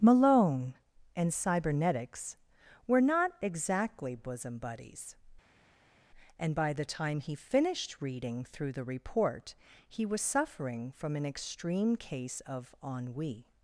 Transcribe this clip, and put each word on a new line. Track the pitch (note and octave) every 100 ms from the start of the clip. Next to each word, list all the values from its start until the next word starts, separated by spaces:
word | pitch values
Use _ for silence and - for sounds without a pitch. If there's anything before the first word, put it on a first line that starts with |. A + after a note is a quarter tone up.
Malone | G#3+ B3 C4+ C4+ F#3 C3 B2+ - _ - -
and | - E3+
cybernetics | - G3 F3 D#3+ D3 E3+ C3 A#2+ - - - _ _ - - -
were | B3+
not | C4 E4 F4+ F4
exactly | G3+ E3 - F#3+ A3 - C3
bosom | B2 B2+ B2 B2 A#2+
buddies, | A#2+ A#2 B2 - - - - - _ _ _ _ _ _ _ - - -
and | E3
by | D#3 D3+
the | D3
time | D3 - D#3 D3+
he | - D3
finished | - C4 E4 F4+ - -
reading | C#3 B2+ B2 A#2+
through | B2+ - C#3+
the | C3
report | B2 C3 - A3+ F#3 D2+ - - - - _
he | -
was | G#3+ G#3+
suffering | - C#4+ D#4 - C3+ A#2 B2
from | - D#3
an | D3
extreme | C#3+ - - - E3+ F3+ A3
case | A#3 - C3+ B2 -
of | - C3 B2 -
ennui. | C3+ B2+ B2 B2 D#3 A2+ - _